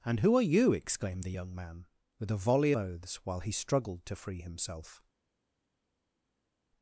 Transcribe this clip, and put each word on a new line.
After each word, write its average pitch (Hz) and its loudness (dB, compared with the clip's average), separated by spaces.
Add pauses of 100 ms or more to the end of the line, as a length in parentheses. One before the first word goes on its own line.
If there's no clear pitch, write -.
"And 117 0
who 220 6
are 247 4
you?" 185 6
exclaimed 92 -4
the 92 -6
young 92 -8
man, 87 -10 (320)
with 107 -4
a 107 0
volley 131 4
oaths, 90 -6
while 90 -2
he 107 -4
struggled 110 -2
to 98 -8
free 92 -10
himself. 85 -10 (1800)